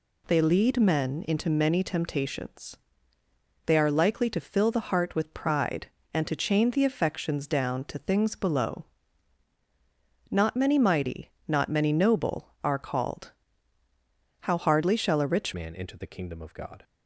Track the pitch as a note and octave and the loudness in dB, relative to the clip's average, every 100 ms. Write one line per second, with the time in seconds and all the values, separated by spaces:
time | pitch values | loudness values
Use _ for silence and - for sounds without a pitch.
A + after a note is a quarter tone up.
0 | _ _ - E3 D#3+ F3+ A#3 B3+ G#3 D3+ | _ _ 0 2 4 4 2 4 2 2
1 | C3 C#3+ - D#3+ E3+ D3+ D#3 F3 F#3 E3+ | 0 -4 -4 -2 0 2 2 2 0 -2
2 | E3+ D3 C3+ - - - - - _ _ | -2 -4 -4 -6 -12 -14 -18 -18 _ _
3 | _ _ _ _ _ _ - D#3 D3+ D3 | _ _ _ _ _ _ 0 2 4 4
4 | F3+ - A#3+ F3 - G3 A3 A3+ - F3+ | 2 2 -2 -2 -2 0 2 0 -2 -2
5 | F3 D#3+ D#3 - D#3+ D3 B2+ - - _ | 0 -4 -6 -6 -2 0 -2 -4 -10 _
6 | _ D#3+ D#3+ D3+ - G3+ A#3 B3+ C4+ - | _ -4 -2 -4 0 2 2 2 0 2
7 | D#3 - - D3 C#3+ D3 B2+ B2+ C3+ C#3+ | -2 -2 -4 -4 -2 -2 0 -4 -6 -8
8 | - G3 G#3+ - F#3+ C#3+ A2+ - - _ | -2 0 0 0 -2 0 -2 -4 -14 _
9 | _ _ _ _ _ _ _ _ _ _ | _ _ _ _ _ _ _ _ _ _
10 | _ _ _ G3 G#3+ B3+ C#4 D4 A3 D#3+ | _ _ _ 0 2 2 2 4 4 2
11 | C3 - - _ - D3+ - D3+ D3+ D3+ | 0 -6 -14 _ -2 0 2 2 2 4
12 | G3+ G#3 - - - _ D3 C#3 - C3+ | 4 2 0 -4 -12 _ -4 -4 -4 -4
13 | - - - _ _ _ _ _ _ _ | -4 -6 -14 _ _ _ _ _ _ _
14 | _ _ _ _ - E3+ - D#3 F3 A3+ | _ _ _ _ -4 0 2 2 2 0
15 | - D3+ C#3+ F3 - F2 E2 E2 F2+ G2 | 0 0 0 -2 -2 -8 -10 -8 -10 -10
16 | - - F2+ E2 D#2+ - - E2 - _ | -12 -10 -10 -8 -12 -12 -12 -14 -20 _